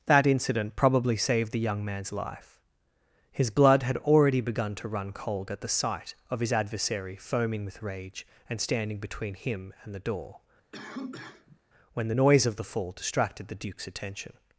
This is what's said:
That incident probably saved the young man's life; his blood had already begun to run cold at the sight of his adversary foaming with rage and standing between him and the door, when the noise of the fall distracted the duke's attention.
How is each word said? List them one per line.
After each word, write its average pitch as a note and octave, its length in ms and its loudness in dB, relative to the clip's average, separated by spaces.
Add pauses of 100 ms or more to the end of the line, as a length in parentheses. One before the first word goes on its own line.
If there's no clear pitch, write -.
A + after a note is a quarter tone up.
That C#3 180 8
incident A#2 500 2
probably B2+ 400 4
saved A2+ 360 0
the A#2 80 -2
young G#2 260 -2
man's G2 260 -6
life; - 480 -8 (720)
his A#2+ 200 0
blood C3+ 320 6
had A#2+ 140 -2
already C#3+ 440 6
begun G#2+ 320 -2
to G2+ 140 -8
run G2+ 260 -6
cold G2+ 380 -6
at G2+ 100 -8
the G2 60 -8
sight - 480 -4 (160)
of A#2 80 -4
his A2+ 120 0
adversary G#2 680 -2
foaming A2 480 -2
with G2 180 -10
rage F#2+ 420 -8 (240)
and A2+ 100 -4
standing G#2+ 380 -2
between G2+ 380 -8
him F#2+ 480 -8
and G#2+ 100 -12
the G2 60 -10
door, F#2+ 400 -6 (1500)
when A2+ 160 -2
the A2+ 60 0
noise C3 340 6
of G#2+ 120 -2
the - 60 -8
fall F2+ 280 -6
distracted - 560 -4
the G#2 80 -10
duke's - 320 -10
attention. G2 460 -12 (240)